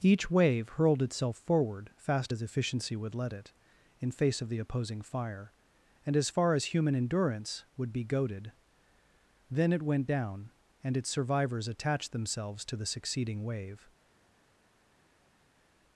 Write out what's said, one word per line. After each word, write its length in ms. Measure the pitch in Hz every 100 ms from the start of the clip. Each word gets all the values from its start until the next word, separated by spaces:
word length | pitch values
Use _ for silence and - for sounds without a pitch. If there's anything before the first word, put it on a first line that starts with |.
Each 300 | 185 202 -
wave 380 | 180 170 117 110
hurled 340 | - 160 143
itself 340 | 131 - 127 110
forward 540 | - 165 120 101 107
fast 380 | _ - 139 127
as 100 | 117
efficiency 540 | 117 - - 123 -
would 200 | 110 107
let 180 | 117 123
it, 200 | 101 - _ _ _ _ _
in 140 | 123
face 280 | - 143 -
of 80 | 113
the 100 | 117
opposing 440 | 110 123 110 107
fire, 500 | - 131 117 98 104 _ _ _ _ _ -
and 80 |
as 160 | 147 135
far 240 | - 175
as 120 | 151
human 300 | - 170 151
endurance 720 | 135 123 175 170 107 107 - - -
would 140 | 123
be 140 | 120
goaded. 480 | 110 135 131 98 107 _ _ _ _ _ _ _ _ _ _
Then 220 | 131 170
it 80 | 175
went 260 | 151 143
down, 460 | 127 143 110 98 104 _ _ _
and 140 | 135 127
its 120 | 120
survivors 600 | - 123 139 139 120 110
attached 420 | 110 151 147 -
themselves 540 | 120 110 - 104 101
to 120 | - 110
the 80 |
succeeding 600 | 110 117 - 139 113 104
wave. 440 | 110 113 95 101 - _ _ _ _ _ _ _ _ _ _ _ _ _ _ _ _ _ _ _ _